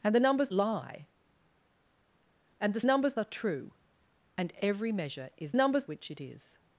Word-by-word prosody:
And 210 +1 +3
the 240 - +8
numbers 270 +2 +4
lie, 200 +3 -1 1.5
and 205 0 +1
the 225 - -2
numbers 270 +1 +4
are 220 - +1
true, 195 - -4 0.6
and 180 -2 -3
every 205 +3 0
measure 145 -9 -5
is 155 -2 -10
numbers 270 +1 +4
which 155 0 -9
it 150 - -13
is. 135 - -15
210 Hz, 150 wpm, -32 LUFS, 165-265 Hz, 1.5 s, the